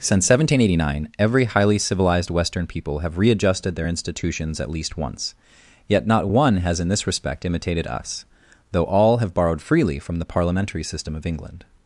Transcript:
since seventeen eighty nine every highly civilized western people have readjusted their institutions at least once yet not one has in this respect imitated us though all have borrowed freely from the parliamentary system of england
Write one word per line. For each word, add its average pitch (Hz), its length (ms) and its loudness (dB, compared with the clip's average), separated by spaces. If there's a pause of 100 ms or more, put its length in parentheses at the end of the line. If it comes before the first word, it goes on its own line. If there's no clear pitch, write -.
since 95 220 2
seventeen 135 360 4
eighty 85 260 4
nine 73 220 -4 (100)
every 120 260 4
highly 104 320 2
civilized 90 540 0
western 85 340 -2
people 73 340 -6
have 82 200 -4
readjusted 98 560 2
their 80 120 -4
institutions 82 760 -4
at - 100 -6
least 80 260 -6
once - 380 -6 (540)
yet 101 180 2
not 107 220 2
one 110 320 2
has 87 200 0
in 87 100 -2
this 104 180 0
respect 78 400 -6
imitated 85 400 -2
us - 400 -10 (460)
though 85 120 2
all 110 320 4
have 107 160 -2
borrowed 82 300 0
freely 113 360 2
from 85 200 -6
the 85 80 -4
parliamentary 87 560 -2
system 78 340 -8
of 78 80 -10
england 85 400 -8 (220)